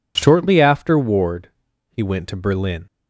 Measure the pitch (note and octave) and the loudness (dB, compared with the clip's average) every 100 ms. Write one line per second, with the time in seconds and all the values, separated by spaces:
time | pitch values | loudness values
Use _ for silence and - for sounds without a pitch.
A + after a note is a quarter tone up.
0 | _ - - E3+ F3 F3+ C#3+ C#3+ - D#3 | _ 0 2 2 4 4 4 2 0 0
1 | A#2+ G2+ F2 F2 - _ _ _ _ - | 0 0 -2 -6 -12 _ _ _ _ -8
2 | G2 F#2+ F2 G2 G2 F#2+ F#2+ E2 F2 _ | -4 -4 -6 -6 -4 -2 -4 -8 -14 _